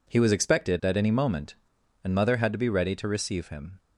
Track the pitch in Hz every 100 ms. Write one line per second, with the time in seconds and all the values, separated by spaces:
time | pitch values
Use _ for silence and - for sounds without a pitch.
0 | _ 120 117 104 - 156 - 90 95 95
1 | 107 117 143 80 73 - _ _ _ _
2 | 95 95 107 123 113 104 120 95 90 98
3 | 104 104 - 92 - 73 78 95 _